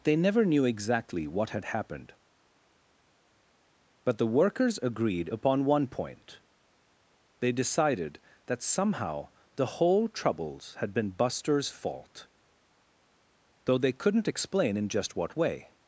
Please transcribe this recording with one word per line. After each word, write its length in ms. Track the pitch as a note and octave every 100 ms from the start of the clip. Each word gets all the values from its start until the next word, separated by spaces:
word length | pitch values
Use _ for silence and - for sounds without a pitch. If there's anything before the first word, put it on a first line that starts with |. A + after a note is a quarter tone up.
They 120 | -
never 300 | D#3 F#3 A3
knew 200 | G#3 D3
exactly 600 | B2+ G#2+ G2+ A#2 - F2 D2+
what 240 | G2 A2
had 140 | G#2
happened. 480 | - A2 - D2 B1 - _ _ _ _ _ _ _ _ _ _ _ _ _ _ _ _ _ _
But 140 | - A2+
the 80 | A#2
workers 520 | A#2+ G3 - B3+ G#3
agreed 460 | B2+ A2 A2+ F2 E2+
upon 380 | A2+ C#3 C3+ C#3
one 220 | D3 C3+
point. 520 | - D#2 B1+ - - _ _ _ _ _ _ _ _ _ _
They 120 | B2
decided 680 | B2 A#2+ - D3+ A2 D#2 - _ _ -
that 140 | B2
somehow 680 | - - G#3 D3 F#2 D2 C#2+ _ _ -
the 220 | B2+ -
whole 300 | E3+ G3 A3+
troubles 680 | - C#3 - D#3 C3 - -
had 140 | G#2+
been 180 | G2 G#2
Buster's 580 | F#2 B2 - - D3 C3+
fault 580 | - E2+ C2 - - - _ _ _ _ _ _ _ _ _ _ _ _ _ -
though 120 | B2+
they 140 | C3
couldn't 360 | B2 G#3 A3 G#3
explain 480 | - - G3 C#3 G2+
in 120 | G#2
just 260 | G#2+ - -
what 200 | E2+ -
way. 340 | D#3 C#2 - _